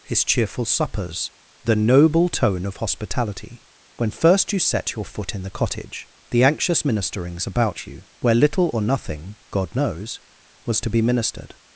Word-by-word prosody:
his - - +2
cheerful 115 +1 0
suppers, 105 - -1 0.3
the 115 -1 +2
noble 150 +10 +5
tone 95 - 0
of 100 0 -6
hospitality, 110 0 -4 0.3
when 115 -3 -1
first 180 - +4
you 200 - 0
set - - +1
your 105 -3 -6
foot 105 +1 -7
in 95 - -7
the 95 - -8
cottage, - - -5 0.2
the 120 +1 +4
anxious 155 +5 +3
ministerings 95 - -3
about 110 -1 -1
you, - - -15 0.2
where 115 -2 +3
little 150 +8 +3
or 115 - -1
nothing 105 - -4
(God 95 -1 -3
knows) 115 - -3 0.5
was 115 -3 +1
to - - -3
be 115 - +2
ministered. 120 0 -1
115 Hz, 165 wpm, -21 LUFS, 100-135 Hz, 0.5 s, noble